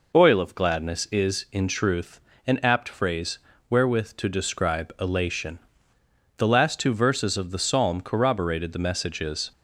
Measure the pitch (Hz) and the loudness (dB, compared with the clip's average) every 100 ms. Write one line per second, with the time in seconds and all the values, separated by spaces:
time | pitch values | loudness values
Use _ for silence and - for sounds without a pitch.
0 | _ 160 175 101 87 - 90 80 82 85 | _ 6 6 6 0 0 0 0 -4 -6
1 | - 107 95 95 - 101 95 - 104 87 | -2 0 0 -2 -6 -4 -2 0 0 0
2 | 87 - _ _ - 127 123 120 - - | -4 -16 _ _ -2 0 2 2 -2 -4
3 | 92 85 85 - _ _ _ 120 127 117 | -2 -2 -6 -10 _ _ _ 2 2 0
4 | 101 - 101 92 - - 87 80 85 - | -4 -4 -4 -2 -4 -2 -2 -2 -6 -6
5 | 90 92 90 - 80 85 _ _ _ _ | -2 0 -2 -4 -8 -12 _ _ _ _
6 | _ _ _ - 110 120 156 - 139 110 | _ _ _ -2 2 4 2 0 -2 2
7 | 123 131 104 98 92 90 - 135 104 90 | 0 2 -2 -2 -6 -6 -2 0 0 -2
8 | - 110 131 107 85 82 85 87 87 90 | -4 0 0 0 -2 -2 -4 -2 -2 -2
9 | 87 80 78 76 - _ | -6 -6 -6 -6 -10 _